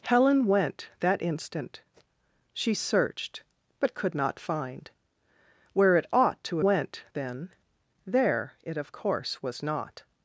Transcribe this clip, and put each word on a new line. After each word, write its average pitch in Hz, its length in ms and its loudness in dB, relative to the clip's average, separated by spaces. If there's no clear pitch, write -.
Helen 262 420 4
went 196 440 2
that 180 220 0
instant. 160 600 -6
She - 200 -2
searched, - 720 -2
but 262 140 0
could 175 200 -4
not 139 260 -4
find; 139 520 -8
where 190 220 6
it 156 160 4
ought 247 340 2
to 170 140 -4
went 185 520 0
been, 135 380 -8
there 175 560 0
it 160 140 -6
of 147 160 -8
course - 500 -4
was 123 200 -6
not. 147 420 -6